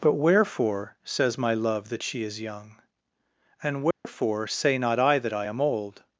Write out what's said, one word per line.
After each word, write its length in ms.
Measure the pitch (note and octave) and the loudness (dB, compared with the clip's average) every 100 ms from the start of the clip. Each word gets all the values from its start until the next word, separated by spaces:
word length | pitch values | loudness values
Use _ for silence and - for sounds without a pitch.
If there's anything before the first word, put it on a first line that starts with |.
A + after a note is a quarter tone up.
But 120 | D#3 | 2
wherefore 800 | D3 D#3 G3 G#3+ - A2+ G2+ G#2 _ | 4 4 4 2 0 -2 -2 -8 _
says 340 | - - B2+ B2 | -10 0 0 0
my 160 | A#2+ | -2
love 360 | A2+ A2+ G#2+ G2+ | 0 0 -2 -6
that 140 | A2+ | -8
she 220 | - B2 | -6 -6
is 180 | G#2+ G#2 | -8 -8
young? 360 | A2 G#2 G#2+ G#2+ _ _ _ _ _ _ _ _ | -10 -12 -16 -20 _ _ _ _ _ _ _ _
And 220 | D3+ C#3 | -4 0
wherefore 640 | D3 - - - A#2 G#2+ G#2+ | 0 -2 -8 -2 0 0 -4
say 320 | - D3 C3 | 0 0 2
not 220 | A#2+ A#2 | 2 4
I 180 | C3+ C#3+ | 4 4
that 160 | A#2 | 0
I 140 | G#2 G#2 | -4 -4
am 140 | A#2 | 0
old? 420 | D3 A2+ G2+ - _ | 0 0 -4 -12 _